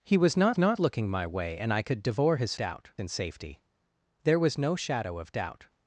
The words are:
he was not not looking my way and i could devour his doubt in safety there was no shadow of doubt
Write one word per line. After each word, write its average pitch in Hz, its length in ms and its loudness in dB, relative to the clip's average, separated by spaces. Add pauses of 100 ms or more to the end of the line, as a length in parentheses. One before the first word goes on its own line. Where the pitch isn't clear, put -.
he 202 140 4
was 175 200 4
not 208 220 4
not 208 220 4
looking 123 300 0
my 92 180 -2
way 85 320 -4
and 110 140 -2
i 107 100 0
could 110 200 -4
devour 139 340 2
his 123 180 -2
doubt - 440 -8
in 92 100 -6
safety 80 520 -8 (640)
there 160 160 4
was 160 180 2
no 147 180 0
shadow 104 440 -4
of 82 120 -12
doubt - 360 -8 (200)